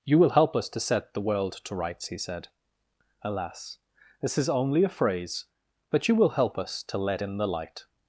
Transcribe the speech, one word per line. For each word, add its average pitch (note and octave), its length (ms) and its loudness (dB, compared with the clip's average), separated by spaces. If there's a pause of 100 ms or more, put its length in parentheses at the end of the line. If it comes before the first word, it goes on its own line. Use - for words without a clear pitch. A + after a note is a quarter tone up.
"You C#3+ 140 4
will E3 140 8
help D#3 240 6
us A2+ 140 0
to - 100 -6
set - 340 -2
the G#2+ 80 -4
world G2+ 320 0 (100)
to - 120 -8
rights," F2 320 -6
he F2+ 100 -8
said. F2 300 -8 (720)
"Alas! G2 560 -8 (440)
this - 160 -2
is C#3+ 120 0
only C#3 340 2
a F#3+ 60 0
phrase, F#2 560 -2 (440)
but - 180 0
you A#3 80 4
will G#3+ 140 6
help - 280 0
us - 260 -6
to - 140 -6
let G2 240 -2
in G2 180 -6
the G#2 100 0
light. E2 380 -6 (220)